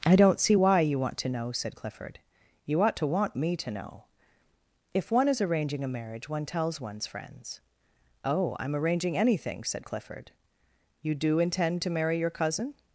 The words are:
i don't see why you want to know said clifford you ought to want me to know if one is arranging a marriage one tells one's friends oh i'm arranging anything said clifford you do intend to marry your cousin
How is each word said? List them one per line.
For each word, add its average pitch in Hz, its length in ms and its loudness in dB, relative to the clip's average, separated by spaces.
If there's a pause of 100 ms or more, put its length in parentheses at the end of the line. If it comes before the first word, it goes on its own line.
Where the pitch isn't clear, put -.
i 175 100 8
don't 190 240 8
see - 160 4
why 190 260 6
you 151 180 2
want 131 200 -2
to - 100 -4
know 120 240 -4
said - 240 -6
clifford - 460 -10 (460)
you 151 160 2
ought 220 140 2
to 160 100 -2
want 180 300 0
me 165 220 0
to - 120 -8
know - 360 -10 (880)
if 196 180 -2
one 262 160 4
is 269 140 0
arranging 151 420 -2
a 135 40 -4
marriage 117 400 -8
one 151 180 -4
tells 165 340 -4
one's 107 260 -8
friends - 540 -14 (640)
oh 147 340 0
i'm 143 160 -4
arranging 165 420 0
anything 214 480 0
said - 220 -8
clifford - 460 -10 (720)
you 156 120 -2
do 156 240 2
intend 175 440 0
to 180 80 -2
marry 165 280 0
your 165 120 0
cousin 165 460 -4 (200)